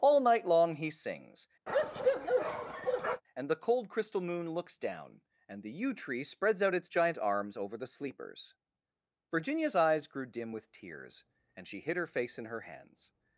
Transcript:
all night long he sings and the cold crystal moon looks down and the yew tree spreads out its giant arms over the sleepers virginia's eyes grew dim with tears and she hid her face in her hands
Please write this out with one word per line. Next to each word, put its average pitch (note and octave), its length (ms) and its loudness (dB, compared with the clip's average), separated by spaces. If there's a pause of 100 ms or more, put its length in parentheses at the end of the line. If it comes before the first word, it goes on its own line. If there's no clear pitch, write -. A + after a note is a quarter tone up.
all C#4+ 180 8
night A#3 280 6
long E3+ 300 6
he D#3 120 -2
sings D2 580 -8 (1900)
and C3+ 140 -6
the D#3+ 120 0
cold A#3 280 2
crystal G#3 320 -2
moon F3 320 -4
looks E3+ 240 -6
down D2+ 420 -8 (300)
and G2+ 120 -10
the G#2+ 80 -10
yew A3 220 -4
tree C3+ 320 -6
spreads G3 380 0
out G3 120 4
its F3 140 -2
giant E3+ 320 2
arms G2+ 380 0
over G2+ 200 -4
the B2+ 120 -8
sleepers - 680 -10 (760)
virginia's C4+ 420 0
eyes D#3+ 320 4
grew C3 200 -6
dim A2+ 280 -6
with A2 180 -10
tears D2 540 -14 (320)
and F#2+ 100 -14
she G2+ 140 -10
hid E3 160 -4
her F3 100 -2
face B2 320 -4
in A#2+ 80 -8
her A2+ 140 -8
hands - 520 -18 (260)